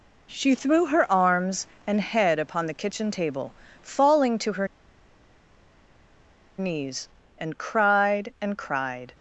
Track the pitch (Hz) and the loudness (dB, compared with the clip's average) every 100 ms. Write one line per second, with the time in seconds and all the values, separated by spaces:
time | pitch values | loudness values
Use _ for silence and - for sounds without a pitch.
0 | _ _ _ - 277 254 269 320 330 320 | _ _ _ -2 0 2 4 2 4 2
1 | - 190 180 180 185 185 - - - 208 | 4 4 4 2 0 -6 -10 -10 -2 -2
2 | 185 226 185 156 156 175 165 156 208 - | 0 2 2 2 -2 -4 -4 -4 -6 -4
3 | 214 196 160 135 127 - - - - - | -6 -4 -4 -4 -10 -12 -20 -20 -10 2
4 | 285 302 254 226 220 190 196 _ _ _ | 4 6 2 0 -4 -4 -6 _ _ _
5 | _ _ _ _ _ _ _ _ _ _ | _ _ _ _ _ _ _ _ _ _
6 | _ _ _ _ _ - 190 156 135 127 | _ _ _ _ _ -8 -4 -4 -6 -10
7 | - _ _ - 165 - - 226 202 202 | -14 _ _ -12 -10 -8 -4 0 4 4
8 | 202 208 208 _ 202 202 - 139 131 123 | 2 0 -4 _ -8 -6 -4 -4 -4 -8
9 | 123 - | -14 -20